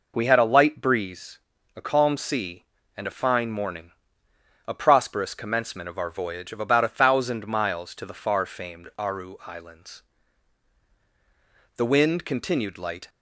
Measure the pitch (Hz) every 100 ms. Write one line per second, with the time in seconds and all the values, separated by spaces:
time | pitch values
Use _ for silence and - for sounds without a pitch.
0 | _ 110 120 127 113 135 151 151 131 120
1 | 95 92 - - _ _ _ - - 147
2 | 147 143 - 135 90 87 _ _ _ -
3 | 101 - 131 123 117 107 101 85 85 _
4 | _ _ _ _ _ _ - - - 135
5 | - 104 95 - 104 113 113 92 87 87
6 | 87 95 87 87 92 107 107 120 117 -
7 | 131 135 123 113 104 110 104 87 87 -
8 | 98 104 110 101 90 - 87 85 87 -
9 | 104 98 92 95 - 87 85 82 87 -
10 | _ _ _ _ _ _ _ _ _ _
11 | _ _ _ _ _ _ _ - 120 143
12 | 151 170 - 127 - 165 104 90 90 85
13 | - _